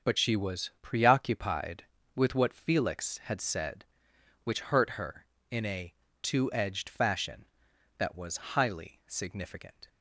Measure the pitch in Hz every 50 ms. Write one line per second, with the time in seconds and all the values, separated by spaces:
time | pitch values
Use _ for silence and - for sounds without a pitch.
0 | _ 127 113 - - - 113 104 98 95 92 92 - - _ _ - - - 113
1 | 113 120 131 135 - - 110 - - 101 85 76 - 82 87 - - _ _ _
2 | _ _ _ 127 131 127 - 131 123 123 - - - - 160 160 123 90 78 -
3 | - - - - - - 110 92 - - - 90 78 73 - - - _ _ _
4 | _ _ _ _ _ _ _ _ _ 117 110 - - - 143 131 120 - - -
5 | 92 71 - - _ _ _ _ _ _ 123 117 110 104 98 92 90 87 _ _
6 | _ _ _ _ - - - 135 131 127 - 120 104 98 98 - - - - -
7 | 120 107 95 - - - - - - _ _ _ _ _ _ _ _ _ _ -
8 | 104 - - 87 87 85 - - - - - 143 131 117 98 82 85 - - _
9 | _ _ - - 101 90 - 98 87 - - - - 82 _ _ - _ _ _